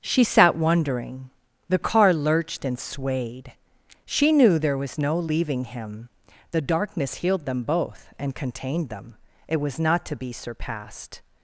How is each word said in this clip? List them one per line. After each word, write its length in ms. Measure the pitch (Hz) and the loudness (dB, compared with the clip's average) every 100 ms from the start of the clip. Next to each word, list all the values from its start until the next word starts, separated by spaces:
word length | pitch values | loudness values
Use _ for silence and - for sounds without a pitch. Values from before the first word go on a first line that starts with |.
She 220 | - - | 0 2
sat 320 | 240 - 175 | 4 6 6
wondering. 720 | - 160 170 147 123 120 131 131 _ _ _ _ | 6 2 2 2 -2 -4 -10 -14 _ _ _ _
The 100 | 180 | 0
car 340 | - 226 202 | 2 4 6
lurched 520 | 165 147 160 165 - | 4 2 2 0 -4
and 120 | 139 123 | -4 -4
swayed. 760 | - - 135 131 117 127 - - _ _ _ - | -6 -6 -2 -2 -4 -8 -16 -20 _ _ _ -20
She 260 | - - 294 | -8 0 4
knew 280 | 311 240 165 | 8 6 6
there 180 | 147 139 | 2 0
was 200 | 139 - | -4 -2
no 200 | 143 165 | 0 0
leaving 460 | 165 156 156 127 | 0 0 0 -2
him, 440 | 123 120 110 107 117 _ _ - _ | -4 -8 -8 -10 -14 _ _ -20 _
the 100 | 165 | -4
darkness 540 | 139 165 202 - 135 - | 0 -2 -2 -2 -4 -2
healed 300 | 175 190 143 | -2 -2 -2
them 180 | 127 | -4
both 440 | 120 170 147 - - - | 0 0 -2 -6 -20 -6
and 160 | 139 | -6
contained 560 | - 131 - 131 160 139 | -4 -6 -6 -4 -4 -4
them, 260 | 104 110 - - _ - | -8 -12 -20 -20 _ -4
it 100 | 160 | -2
was 200 | 143 131 | -2 -2
not 280 | 160 170 - | 0 0 -2
to 100 | 139 | -8
be 160 | 127 | -8
surpassed. 920 | 120 - 117 - 110 104 - - - _ _ | -8 -10 -6 -6 -6 -10 -18 -18 -20 _ _